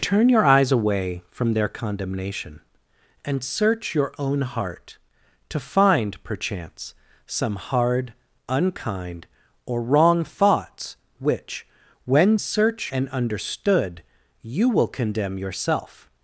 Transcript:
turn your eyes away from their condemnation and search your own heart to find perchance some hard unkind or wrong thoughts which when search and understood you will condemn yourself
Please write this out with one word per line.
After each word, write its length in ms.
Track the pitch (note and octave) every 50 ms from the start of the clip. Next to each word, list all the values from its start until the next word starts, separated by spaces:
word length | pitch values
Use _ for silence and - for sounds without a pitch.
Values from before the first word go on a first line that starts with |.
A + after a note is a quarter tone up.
turn 280 | - - G3 G#3 A#3 B3+
your 140 | B3 A3+ F#3+
eyes 280 | C#3+ C3+ C3+ C3+ B2+
away 500 | C3+ A#2+ G#2 G#2+ G2+ G2 F#2 F#2 F2+ F2 - _
from 240 | _ - A#2+ A#2 A2
their 160 | G#2+ G#2+ G#2
condemnation 920 | - - B2 G#2+ G#2 F#2 G2 F#2 F#2+ F#2+ F#2 G2 F#2+ - - - D2+ D2 _ _ _ _ _ _ _ _ _ _ _ _ -
and 200 | D3 C#3 C3+ C3+
search 500 | - - - G#3+ G#3+ A#3 A3+ - - -
your 200 | D#3 C#3 C3+ -
own 240 | - C#3+ C3+ C#3+ C#3+
heart 560 | C3 B2 - A#2+ G2+ F2+ F2 - _ - - _ _ _ _ _ _ _ _ _ _ _
to 100 | - D3
find 640 | - - - G3 G3+ G3+ F3+ C3 G#2+ G#2 F#2+ - _
perchance 720 | - G#2+ - - - G#2 F2+ E2 E2 _ - - - - _ _ _ _ _ _
some 280 | - - - C#3 A2+ G#2
hard 580 | F#2+ - - C3+ B2 A#2+ B2 B2 B2+ B2+ A#2+ - _ _ _ _ _ _ -
unkind 760 | B2+ C#3 F3 F#3+ F#3 - - A#2+ G2 F#2 F2+ F2+ F2 E2+ - _ _ _ _ _ _ _ _
or 160 | - B2 A#2+ A#2
wrong 400 | A#2 C#3 D3 D#3+ E3+ E3+ E3+ D#3+
thoughts 760 | - - - G3 G#3 E3+ A2 - - _ - - - - _ _ _ _ _
which 480 | B2+ D3 B2+ - _ - - - - _ _ _ _ _ _ _ _
when 300 | B2 B2+ C#3+ F3 G#3 A3 G#3
search 500 | - - - G#3+ G#3+ A3+ A3+ - - -
and 200 | C3+ C3 C3+ -
understood 920 | - C3 B2 A2+ G#2+ F#2+ - - - - _ G3+ G3 D#3+ G#2+ F2+ E2+ E2 - _ _ _ _ _ _ _
you 260 | - A2+ B2 E3 A3+ B3+
will 180 | A3+ E3+ A#2+
condemn 500 | G#2 - - A#2+ G#2+ G2+ G#2+ G2+ F#2+ F#2+
yourself 720 | F#2+ G2 F#2+ F#2 - - - D#3+ A2+ - - - - - _ _ _